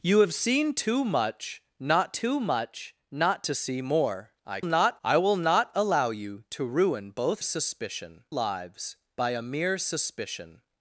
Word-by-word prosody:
"You 195 +4 +6
have 205 - +4
seen 290 +5 +2
too 255 +2 +1
much 225 - -2 0.2
not - - +2
too 265 +5 -1
much 225 - -3 0.2
not - - +1
to - - 0
see 130 0 -3
more," 120 -8 -1
I - - -7
not. 170 +7 +3
"I - - +4
will 200 +3 +4
not 170 +7 +3
allow 200 - +2
you 105 0 -9
to 140 - -4
ruin 125 - +1
both - - -2
suspicion 80 -1 -4
lives - - -5 0.2
by 120 -1 0
a 120 -1 -3
mere 160 +10 -1
suspicion." 160 - -4
160 Hz, 155 wpm, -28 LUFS, -, 0.2 s, You